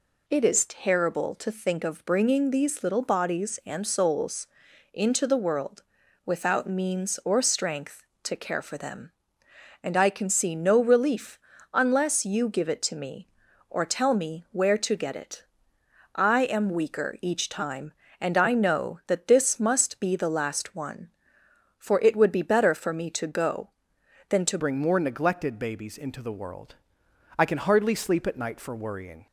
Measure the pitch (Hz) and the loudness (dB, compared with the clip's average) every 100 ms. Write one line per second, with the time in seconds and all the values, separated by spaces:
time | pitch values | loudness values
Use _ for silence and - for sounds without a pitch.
0 | _ _ _ 294 220 - - - - 180 | _ _ _ 2 4 2 -2 -4 0 2
1 | 170 156 151 - - - - 170 165 160 | 2 0 -4 -4 -8 -4 -4 -2 -4 -6
2 | - 185 226 269 277 269 285 - 180 196 | -2 2 4 2 2 0 0 -2 -2 -2
3 | 254 190 180 170 208 - - 156 208 - | 0 0 0 -2 -4 -8 -8 -8 -4 2
4 | 175 143 - - - _ _ - _ - | 2 2 -4 -6 -12 _ _ -20 _ -2
5 | 220 247 254 269 180 147 139 - _ _ | 0 2 2 2 0 -2 -4 -14 _ _
6 | _ _ - 175 180 190 - 185 185 185 | _ _ -6 -2 0 0 -2 -4 -2 -2
7 | 190 - 170 214 254 - 180 147 143 - | -4 -6 0 2 2 0 -2 -6 -10 -20
8 | _ _ - 165 - 156 - 147 - - | _ _ -8 -8 -6 -6 -6 -12 -10 -12
9 | 147 _ _ _ _ - - - - 180 | -18 _ _ _ _ -20 -20 -10 -2 2
10 | 196 196 190 - 185 160 175 226 233 240 | 2 2 -2 -2 -2 0 4 4 6 4
11 | 285 - - - _ - - - 254 262 | 4 -2 -8 -20 _ -20 -4 0 2 2
12 | 302 - 196 208 240 202 160 151 - 156 | 2 -2 -2 -2 0 -2 -2 -2 -4 -6
13 | 135 196 - _ _ _ _ 175 165 - | -10 -12 -18 _ _ _ _ -4 -4 0
14 | 262 226 160 160 - 190 190 208 - 196 | 2 2 -2 -8 -8 0 2 2 0 -2
15 | 143 - - - _ _ _ _ _ _ | -4 -8 -14 -18 _ _ _ _ _ _
16 | _ - 196 247 262 214 208 170 156 - | _ 0 4 4 2 0 0 0 -2 -4
17 | - - 180 175 - - 147 131 151 _ | -6 -4 -4 -2 -4 -4 -6 -6 -10 _
18 | _ _ 180 180 202 240 196 156 - 170 | _ _ 0 4 4 4 2 2 -2 -10
19 | - 175 - 254 - - 220 254 - - | -4 -4 6 6 6 0 0 2 0 -2
20 | 190 180 170 160 147 139 - 180 143 - | -2 0 0 0 -2 -4 -8 -10 -10 -12
21 | - _ _ _ _ _ _ _ - 202 | -18 _ _ _ _ _ _ _ 0 4
22 | 220 214 208 196 165 220 208 156 175 165 | 4 6 4 4 2 4 4 2 -4 -4
23 | 170 - 165 - 165 - - _ _ _ | -6 -6 -4 0 0 -2 -10 _ _ _
24 | _ _ _ 196 175 185 151 135 151 185 | _ _ _ 0 0 0 0 0 2 2
25 | 143 120 165 180 147 110 120 107 107 - | 2 2 0 0 -4 -4 -6 -6 -12 -10
26 | 139 127 117 101 95 95 - - _ _ | -10 -8 -8 -8 -10 -10 -16 -20 _ _
27 | _ _ _ - 165 147 165 208 214 220 | _ _ _ 0 0 0 4 4 4 -2
28 | - 170 190 127 117 - - 117 110 98 | 0 0 0 -6 -8 -8 -12 -8 -8 -8
29 | 92 80 - | -12 -18 -20